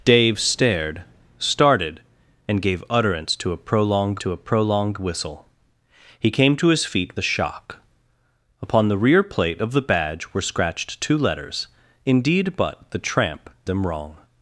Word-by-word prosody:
Dave 115 -3 +6
stared, 85 -10 +1 0.3
started 95 - +3 0.5
and 105 -2 0
gave 90 -3 -1
utterance 100 -10 +1
to 90 - -4
a 85 -1 -8
prolonged 100 -2 0
to 95 - -5
a 85 - -8
prolonged 105 -2 0
whistle. 90 -4 -6 0.7
He 110 - +2
came 135 +5 +5
to 170 +1 +3
his 160 -1 +4
feet 95 -4 -3
a - - 0
shock. - - -4 0.8
Upon 110 -1 +2
the 100 - +1
rear 130 - +6
plate 85 - -3
of 110 +3 -3
the 140 -1 +2
badge 80 - -1
were - - -2
scratched - - -3
two 150 0 +1
letters, 130 - -2 0.4
indeed 160 +9 +2
but - - -4
the - - -4
tramp - - -2 0.2
them 95 0 -2
wrong. 75 -2 -7
105 Hz, 155 wpm, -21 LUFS, 90-125 Hz, 0.8 s, Dave